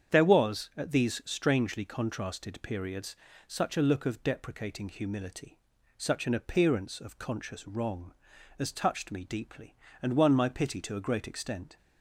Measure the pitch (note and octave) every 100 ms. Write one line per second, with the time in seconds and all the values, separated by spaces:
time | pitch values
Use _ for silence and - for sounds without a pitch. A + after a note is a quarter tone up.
0 | _ D#3+ E3 F#3+ G#2+ G#2 - - D#3+ C#3+
1 | A#2+ - - - D3+ C3+ A2 - G2+ -
2 | A2+ - F#2+ - G#2+ F#2+ - G#2 F#2 F#2+
3 | - - - - _ - E3 - C#3+ C#3
4 | C3+ A2 - B2 - - G#2+ - G2+ -
5 | G2+ G2+ F#2 - - _ _ _ _ _
6 | - B2+ - A#2 - F3+ E3+ A#2 F#2+ -
7 | G#2 - - A2+ - G2+ - G#2+ A#2 F2+
8 | F2 _ _ - - - C#3 - - -
9 | - G2 F2+ A2 A2+ - - _ - -
10 | B2+ B2+ D#3 C3 B2 - C#3+ G2+ - G#2
11 | G2+ A2+ - - - G2 E2+ - _ _